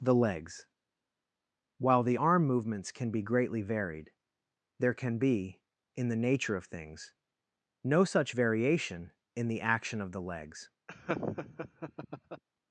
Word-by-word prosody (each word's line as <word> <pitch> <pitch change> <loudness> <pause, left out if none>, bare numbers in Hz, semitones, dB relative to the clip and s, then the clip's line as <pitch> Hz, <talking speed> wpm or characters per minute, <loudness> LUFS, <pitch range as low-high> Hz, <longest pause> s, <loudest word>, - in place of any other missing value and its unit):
THE 125 0 +5
LEGS 100 -10 0 1.1
While 125 -1 +5
the 125 0 +2
arm 165 +4 +5
movements 115 -7 -1
can 120 -4 -5
be 115 -2 -1
greatly 115 +1 0
varied, 95 -8 -5 0.6
there 125 -1 +2
can 120 -3 -3
be, 105 -8 0 0.3
in 125 -2 -3
the 115 - -1
nature 120 -2 +1
of 90 - -7
things, 80 -2 -14 0.7
no 155 +9 +5
such 150 -8 +1
variation 115 - +1 0.2
in 120 0 -3
the 110 -2 -3
action 115 -1 0
of 95 -2 -9
the 95 - -7
legs. 85 -4 -10
115 Hz, 130 wpm, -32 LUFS, 95-125 Hz, 1.1 s, THE